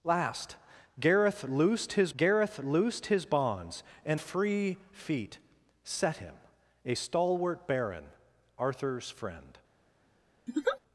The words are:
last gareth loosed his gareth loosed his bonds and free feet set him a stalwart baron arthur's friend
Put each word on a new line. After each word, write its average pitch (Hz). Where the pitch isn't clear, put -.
last 165
gareth 196
loosed 151
his 180
gareth 202
loosed 165
his 190
bonds 104
and 151
free 196
feet -
set -
him 85
a 123
stalwart 175
baron 98
arthur's 131
friend 73